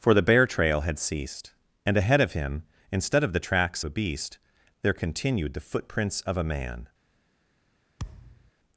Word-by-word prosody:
For 115 -2 +6
the 100 - +6
bear 125 +3 +7
trail 80 -7 +2
had 80 -1 -3
ceased. 70 -3 -5 0.3
And 105 - +2
ahead 120 +8 +5
of 135 - +2
him, 75 -1 -5 0.3
instead 105 +10 +2
of 145 - -1
the - - +1
tracks 90 -2 0
a 75 - -6
beast, 95 -5 -4 0.4
there - - +2
continued 85 - -2
the - - -8
footprints 105 -3 -4
of 95 -1 -3
a 90 - -1
man! 65 -6 -6
90 Hz, 155 wpm, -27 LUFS, 75-110 Hz, 0.4 s, bear